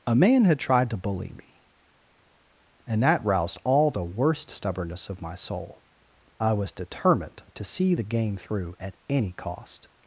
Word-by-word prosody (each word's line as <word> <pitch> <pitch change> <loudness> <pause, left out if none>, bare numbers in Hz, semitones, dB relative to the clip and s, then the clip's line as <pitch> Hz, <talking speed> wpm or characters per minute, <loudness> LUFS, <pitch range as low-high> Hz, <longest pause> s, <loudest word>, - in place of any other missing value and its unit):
A 115 - +3
man 230 - +7
had 165 -5 +5
tried 130 -2 +3
to 110 - -4
bully 95 0 -5
me, - - -24 1.3
and 110 +1 0
that 135 - +4
roused 95 -5 0
all 145 +4 +5
the 90 - -4
worst 130 - 0
stubbornness 90 -1 -4
of 95 - -9
my 85 +1 -9
soul. - - -5 0.6
I 110 0 +2
was 100 -2 -3
determined - - 0
to 105 - -8
see 185 - +4
the 160 - 0
game 110 -2 -2
through 90 -2 -6
at 95 0 -10
any 125 -10 0
cost. 90 0 -6
105 Hz, 165 wpm, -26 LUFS, 95-130 Hz, 1.3 s, man